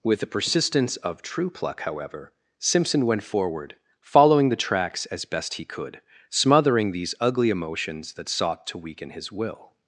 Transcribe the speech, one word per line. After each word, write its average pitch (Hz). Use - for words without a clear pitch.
With 110
the 104
persistence 127
of -
true 175
pluck, -
however, 73
Simpson 156
went 110
forward, 80
following 147
the 120
tracks -
as 87
best -
he 80
could, -
smothering 135
these 87
ugly 123
emotions 80
that -
sought 85
to -
weaken 80
his 76
will. 104